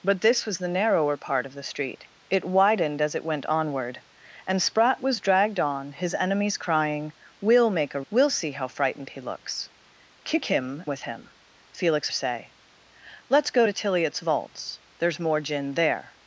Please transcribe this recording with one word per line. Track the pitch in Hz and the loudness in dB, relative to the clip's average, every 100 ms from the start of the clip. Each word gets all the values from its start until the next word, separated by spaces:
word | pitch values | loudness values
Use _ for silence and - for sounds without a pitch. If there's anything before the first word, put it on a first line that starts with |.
But | 185 196 | 2 4
this | 214 254 - | 4 2 -2
was | 180 | -4
the | 180 | -2
narrower | 180 220 185 147 | 0 2 4 2
part | 147 - 135 | 0 -2 -2
of | 131 | -2
the | 139 - | -10 -10
street; | - 135 - - - _ | -6 -6 -8 -20 -20 _
it | 185 | -2
widened | 180 185 196 220 156 147 | 2 4 4 4 0 0
as | 151 | -2
it | 156 | -2
went | 160 151 | -2 -4
onward, | - 160 156 139 120 123 - - - - - | 0 0 0 -2 -4 -10 -18 -20 -20 -12 -2
and | 190 | 0
Spratt | - 220 240 - | 0 2 2 2
was | 269 226 | -2 -2
dragged | - 190 214 190 | 2 2 2 0
on, | 147 139 139 | -2 -2 -8
his | 139 175 | -6 -4
enemies | 170 185 202 208 - | -2 0 0 -2 -4
crying, | - 160 151 151 151 - - - | 0 0 2 -2 -6 -12 -20 -4
"We'll | 202 240 226 | 4 4 4
make | 180 143 | 2 -2
a | 143 135 | -4 -2
we'll | 220 285 | 2 2
see | - 156 | 0 -6
how | 135 131 | -6 -8
frightened | - 135 - 135 | -2 -2 -2 -10
he | 139 | -10
looks!" | 123 92 - - - _ - _ - _ | -8 -8 -8 -10 -10 _ -20 _ -20 _
"Kick | - 320 - | -4 -2 0
him, | 156 127 143 175 | -2 -2 -6 -6
with | 139 | -6
him," | - 117 - - - _ - | -6 -10 -14 -20 -20 _ -20
Felix | - 175 151 - | -2 2 2 0
say. | - 135 120 - _ _ _ _ - - - _ | -4 -4 -6 -10 _ _ _ _ -20 -20 -20 _
"Let's | 277 285 | 2 4
go | 262 | 4
to | 226 | 4
Tiliot's | 196 208 180 156 - | 2 0 2 0 -2
vaults | 165 139 - - - - - _ | 0 0 -2 -12 -14 -14 -20 _
there's | 170 156 | -2 0
more | 165 156 | 0 0
gin | 151 147 139 139 | 0 -4 -2 0
there!" | 160 107 - - | 2 0 -6 -20